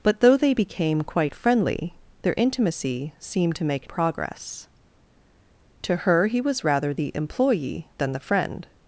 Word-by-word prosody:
But 210 Hz, 0 st, +3 dB
though 250 Hz, +2 st, +8 dB
they 280 Hz, -1 st, +3 dB
became 170 Hz, -9 st, 0 dB
quite 155 Hz, -1 st, -1 dB
friendly 210 Hz, -8 st, +1 dB, 0.3 s
their 180 Hz, -, +2 dB
intimacy 165 Hz, -, -1 dB
seemed 170 Hz, -1 st, -1 dB
to 170 Hz, -, -5 dB
make 140 Hz, -4 st, -3 dB
progress. 165 Hz, -3 st, -4 dB, 1.1 s
To 180 Hz, -, 0 dB
her 175 Hz, 0 st, +4 dB
he 245 Hz, +2 st, 0 dB
was 270 Hz, -3 st, -1 dB
rather 145 Hz, -1 st, +1 dB
the 145 Hz, -1 st, -4 dB
employee 160 Hz, -, -1 dB
than 140 Hz, -2 st, -1 dB
the 130 Hz, -, -5 dB
friend. -, -, -2 dB
170 Hz, 150 wpm, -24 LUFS, 150-225 Hz, 1.1 s, though